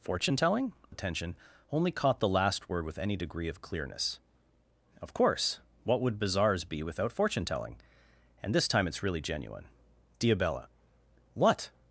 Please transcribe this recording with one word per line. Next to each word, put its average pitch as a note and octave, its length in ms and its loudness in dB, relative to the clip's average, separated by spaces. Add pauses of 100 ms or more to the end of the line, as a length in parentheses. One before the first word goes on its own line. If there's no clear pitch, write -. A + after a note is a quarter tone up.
"Fortune F2+ 340 0
telling?" G#3 380 2 (160)
Attention, E2+ 460 -4 (360)
only E3 200 2
caught - 300 2
the G#2 80 4
last F#2+ 400 2
word F2 160 -2
with D#2 120 -6
any G2 200 -2
degree E2+ 320 -4
of D2+ 120 -8
clearness. - 600 -6 (800)
"Of - 120 -12
course. - 460 0 (240)
What A2+ 180 2
would A#2 180 0
bazaars G2 440 2
be D#2 200 -6
without F2+ 300 -2
fortune G3 320 0
telling? A#1+ 340 -6 (600)
And G#2 140 -4
this E3 140 2
time G2 180 2
it's - 160 -6
really F2+ 180 -2
genuine. A1+ 460 -8 (540)
Diabella" F2 460 2 (680)
"What!" G3+ 360 2 (200)